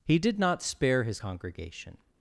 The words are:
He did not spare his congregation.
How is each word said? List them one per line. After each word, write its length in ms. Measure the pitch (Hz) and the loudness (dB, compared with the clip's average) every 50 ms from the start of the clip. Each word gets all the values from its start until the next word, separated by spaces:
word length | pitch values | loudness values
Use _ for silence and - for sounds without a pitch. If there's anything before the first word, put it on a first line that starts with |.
| _ | _
He 160 | - 156 170 | 4 2 4
did 200 | 170 233 220 208 | 4 2 2 2
not 240 | 196 180 175 - - | 2 2 2 0 -4
spare 400 | - - - 147 131 127 127 117 | -8 -2 0 2 4 4 4 2
his 160 | 113 101 | 0 -4
congregation. 800 | - - 98 92 90 - 90 85 - 82 82 - - - 85 82 _ _ _ _ _ | -4 -6 -8 -6 -6 -8 -10 -8 -8 -12 -12 -12 -14 -16 -16 -18 _ _ _ _ _